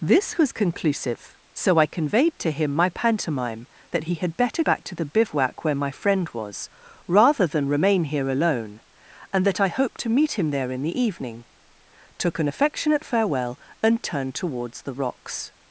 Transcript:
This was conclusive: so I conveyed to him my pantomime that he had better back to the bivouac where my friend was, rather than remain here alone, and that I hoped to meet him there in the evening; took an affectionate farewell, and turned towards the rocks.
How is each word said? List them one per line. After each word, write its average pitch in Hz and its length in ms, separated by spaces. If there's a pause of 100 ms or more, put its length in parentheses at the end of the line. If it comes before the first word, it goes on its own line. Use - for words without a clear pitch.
This 226 360
was 302 120
conclusive: - 840 (160)
so 175 240
I 156 80
conveyed 202 540
to 175 100
him 143 240
my 170 160
pantomime 131 760 (240)
that 165 140
he 170 100
had 170 200
better 247 280
back 175 240
to 170 100
the 170 80
bivouac 147 640
where 147 100
my 139 160
friend 190 380
was, 107 400 (360)
rather 214 400
than 147 220
remain 170 380
here 135 240
alone, 127 500 (540)
and 185 120
that 196 140
I 196 80
hoped 262 360
to 233 140
meet 302 220
him 156 120
there 131 200
in 131 120
the 175 160
evening; 131 440 (760)
took - 220
an 151 80
affectionate 294 580
farewell, 139 540 (240)
and 226 180
turned 135 360
towards 123 460
the 135 120
rocks. - 580 (180)